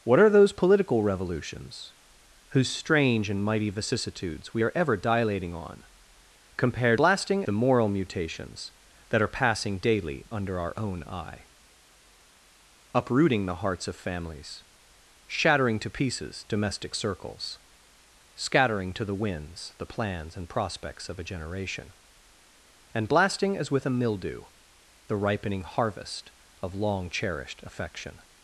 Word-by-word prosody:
What -, -, +6 dB
are 215 Hz, +1 st, +10 dB
those 200 Hz, -1 st, +9 dB
political 180 Hz, -, +5 dB
revolutions, 95 Hz, -6 st, -5 dB, 0.6 s
whose 130 Hz, -3 st, +3 dB
strange 130 Hz, -6 st, +3 dB
and 100 Hz, -1 st, -2 dB
mighty 105 Hz, 0 st, +1 dB
vicissitudes 105 Hz, 0 st, -5 dB
we 115 Hz, -, 0 dB
are 115 Hz, -, +2 dB
ever 175 Hz, +2 st, +2 dB
dilating 105 Hz, -6 st, 0 dB
on, 85 Hz, 0 st, -13 dB, 0.7 s
compared 120 Hz, -2 st, +3 dB
blasting 195 Hz, -, +4 dB
the 100 Hz, -, -1 dB
moral 120 Hz, -2 st, +5 dB
mutations 95 Hz, -4 st, -6 dB, 0.4 s
that -, -, +3 dB
are -, -, 0 dB
passing 100 Hz, -2 st, +1 dB
daily 100 Hz, -, 0 dB
under 95 Hz, -5 st, -5 dB
our 85 Hz, 0 st, -4 dB
own 95 Hz, -6 st, -5 dB
eye; -, -, -12 dB, 1.5 s
uprooting 120 Hz, -, +4 dB
the 90 Hz, -1 st, -4 dB
hearts -, -, -3 dB
of -, -, -6 dB
families, 85 Hz, -5 st, -9 dB, 0.6 s
shattering 130 Hz, -8 st, +4 dB
to -, -, -6 dB
pieces 130 Hz, -4 st, -4 dB
domestic 105 Hz, -2 st, -3 dB
circles, -, -, -5 dB, 0.8 s
scattering 95 Hz, -4 st, +2 dB
to 115 Hz, -, -4 dB
the 100 Hz, -2 st, -4 dB
winds 85 Hz, -7 st, -6 dB
the -, -, -9 dB
plans 90 Hz, -8 st, -6 dB
and 90 Hz, -3 st, -11 dB
prospects -, -, -6 dB
of -, -, -11 dB
a 90 Hz, -, -9 dB
generation, 90 Hz, +2 st, -8 dB, 1.0 s
and 110 Hz, -2 st, -2 dB
blasting 195 Hz, -, +4 dB
as 150 Hz, -5 st, -5 dB
with 135 Hz, -1 st, +1 dB
a 140 Hz, -, 0 dB
mildew 115 Hz, -, -2 dB, 0.7 s
the 105 Hz, -, -1 dB
ripening 100 Hz, -1 st, -1 dB
harvest -, -, -4 dB, 0.3 s
of 95 Hz, 0 st, -7 dB
long 100 Hz, -3 st, -2 dB
cherished -, -, -5 dB
affection! -, -, -11 dB
105 Hz, 130 wpm, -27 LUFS, 95-125 Hz, 1.5 s, are